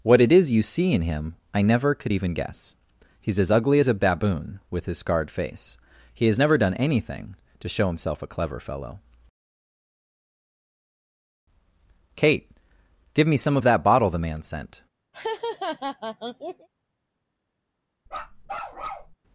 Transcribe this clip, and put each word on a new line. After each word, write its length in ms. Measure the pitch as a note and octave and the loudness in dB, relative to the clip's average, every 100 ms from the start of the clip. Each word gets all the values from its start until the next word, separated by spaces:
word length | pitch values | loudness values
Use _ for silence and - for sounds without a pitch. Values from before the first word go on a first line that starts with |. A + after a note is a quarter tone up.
"What 180 | A2 A#2+ | 6 6
it 100 | A#2+ | 8
is 200 | F3 D#3+ | 6 6
you 120 | A2 | 2
see 300 | - - F#3 | 2 0 2
in 100 | A2+ | 0
him, 320 | E2 D2+ D#2 - _ | 0 -4 -6 -12 _
I 80 | G2+ | 0
never 320 | G2+ A#2+ C#3+ | 2 2 2
could 180 | C#3+ - | -2 -2
even 220 | G2 F#2 | -2 -2
guess. 440 | D#2+ - - - - _ _ _ _ | -4 -6 -8 -12 -14 _ _ _ _
He's 180 | - G2 | -4 0
as 140 | F#2+ | 4
ugly 280 | A2 B2 C#3+ | 4 4 2
as 100 | C3 | 2
a 80 | G2+ | 2
baboon, 640 | G2 E2+ G#2 E2 - G2 _ | 0 0 -2 -2 -6 -16 _
with 160 | F2 - | -8 -6
his 140 | E2+ | -6
scarred 320 | - E2 D#2 | -2 -2 -2
face. 440 | - D#2 - - - _ - - | -6 -6 -8 -14 -14 _ -20 -20
He 120 | - A2+ | -2 0
has 120 | A2 | 2
never 200 | D3 D3+ | 2 4
done 180 | G2 - | 2 0
anything 600 | C#3 B2+ - A#1+ - G2 _ _ | 0 -2 -4 -12 -14 -18 _ _
to 80 | - | -8
show 200 | - G2 | -2 0
himself 340 | E2+ - D2+ | 0 -4 -6
a 60 | - | -8
clever 320 | - E2 B1 | -6 -6 -6
fellow. 400 | - C#2 B1 F#2+ _ _ _ _ _ _ _ _ _ _ _ _ _ _ _ _ _ _ _ _ _ _ _ _ _ _ _ _ _ _ _ - | -10 -10 -12 -16 _ _ _ _ _ _ _ _ _ _ _ _ _ _ _ _ _ _ _ _ _ _ _ _ _ _ _ _ _ _ _ 0
Kate, 360 | D3+ C3 _ _ _ _ _ _ _ | 2 2 _ _ _ _ _ _ _
give 140 | - D#3 | 0 2
me 100 | C#3+ | 2
some 200 | D#3 | 2
of 80 | C#3 | 2
that 200 | A#2+ G#2+ | 4 4
bottle 280 | F#2+ B2 G2+ | 4 4 2
the 80 | E2+ | -2
man 240 | E2 D#2 | -4 -6
sent." 380 | - D#2 A#1 - _ _ _ - A4 A4 A#4 G4+ F#4 D#4 C#4 C4+ A3 G#3+ A#3 A#3 D4+ - _ _ _ _ _ _ _ _ _ _ _ _ _ _ _ - - - - - - - C6+ G5 - - _ | -8 -10 -12 -20 _ _ _ -10 -8 -6 -8 -6 -8 -6 -10 -8 -12 -12 -14 -12 -14 -16 _ _ _ _ _ _ _ _ _ _ _ _ _ _ _ -14 -14 -20 -14 -12 -12 -12 -12 -12 -16 -20 _